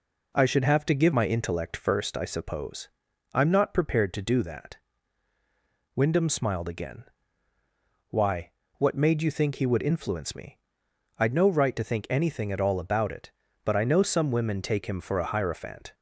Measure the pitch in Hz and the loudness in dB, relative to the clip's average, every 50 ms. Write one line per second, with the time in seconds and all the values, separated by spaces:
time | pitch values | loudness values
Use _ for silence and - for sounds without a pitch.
0 | _ _ _ _ _ _ _ 127 135 127 - 139 127 131 147 151 - - 151 131 | _ _ _ _ _ _ _ 2 2 4 2 2 2 4 2 2 2 0 2 4
1 | 156 175 156 123 110 82 113 117 - - 90 85 82 - - - - - 98 101 | 4 4 4 2 2 2 0 0 0 -2 -2 -2 -2 -6 -8 -4 0 0 0 0
2 | - - - - 90 - - - - - - 76 69 53 - - - _ _ _ | -2 -4 -6 -6 -6 -4 -4 -6 -6 -6 -6 -6 -6 -8 -10 -14 -16 _ _ _
3 | _ _ _ _ _ _ - 127 139 165 180 196 208 - - - 160 - - 117 | _ _ _ _ _ _ 0 0 2 4 4 2 2 2 0 -2 -2 2 2 0
4 | 104 92 - 104 98 - 123 127 98 82 78 64 - - - _ _ _ _ _ | 0 0 -2 -6 -2 0 0 0 0 -2 -8 -14 -16 -18 -20 _ _ _ _ _
5 | _ _ _ _ _ _ _ _ _ _ _ _ _ _ _ _ _ _ _ 127 | _ _ _ _ _ _ _ _ _ _ _ _ _ _ _ _ _ _ _ 0
6 | 139 156 160 175 165 160 - - 123 107 95 85 85 85 85 - 85 67 58 - | 2 4 4 2 2 2 -2 0 -2 -2 -2 -2 -4 -6 -6 -8 -10 -10 -10 -14
7 | - _ _ _ _ _ _ _ _ _ _ _ _ _ _ _ _ _ _ _ | -18 _ _ _ _ _ _ _ _ _ _ _ _ _ _ _ _ _ _ _
8 | _ _ - 107 104 101 95 87 82 _ _ _ _ _ _ _ 139 143 - 139 | _ _ 0 0 0 2 0 -4 -6 _ _ _ _ _ _ _ 0 0 2 2
9 | 147 156 165 151 160 156 - - 151 147 139 - 135 123 120 110 - 147 165 - | 2 2 2 2 0 -2 0 0 -2 -2 0 -2 0 0 2 2 2 0 -2 -2
10 | - - 92 80 69 - - - - - - _ _ _ _ _ _ _ _ _ | -2 -6 -6 -4 -6 -8 -10 -10 -14 -16 -20 _ _ _ _ _ _ _ _ _
11 | _ _ _ - 113 113 123 160 185 202 175 151 139 135 - - 113 - 120 107 | _ _ _ 0 0 0 2 4 4 4 4 4 2 2 0 -4 -2 -2 -2 -4
12 | - - - 139 170 165 - - 110 101 98 92 98 101 98 90 85 - 104 110 | -2 -2 0 0 0 -2 -2 -4 -4 -4 -2 0 2 2 0 0 -2 0 0 0
13 | 107 98 - - - - _ _ _ _ _ _ _ 110 101 101 110 123 147 185 | 0 -2 -4 -10 -14 -20 _ _ _ _ _ _ _ 0 0 2 2 4 4 4
14 | 202 - - 175 156 143 120 120 117 110 101 95 - - 113 101 - - 98 90 | 4 4 2 0 0 2 0 0 0 0 -2 -4 -2 -2 -2 -2 -2 -4 -6 -6
15 | - - 98 92 80 - - 107 101 87 78 - - 55 50 - - - _ _ | -4 -2 -2 -2 0 -2 -2 -2 -2 -2 -2 -4 -8 -14 -14 -14 -18 -20 _ _